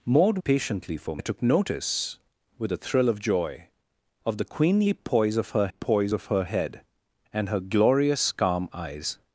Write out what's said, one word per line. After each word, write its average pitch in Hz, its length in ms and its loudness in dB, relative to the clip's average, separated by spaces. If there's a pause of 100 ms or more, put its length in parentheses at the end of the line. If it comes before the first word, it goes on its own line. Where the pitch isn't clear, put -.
Maud 180 340 4
patiently 127 600 -2
for 76 200 -6
I 73 60 -8
took - 200 -6
notice, 120 760 0 (400)
with 107 140 -4
a 87 60 -2
thrill 127 300 0
of 104 120 0
joy, 87 500 -2 (560)
of 110 120 -2
the 104 60 -2
queenly 196 480 2
poise 110 460 0
of 107 140 -2
her 101 160 2
poise 104 480 0
of 101 140 -4
her 98 160 0
head 85 380 -4 (520)
and 104 160 -2
her 101 100 0
glorious, 123 720 2
calm 90 420 0
eyes. 78 440 -8 (180)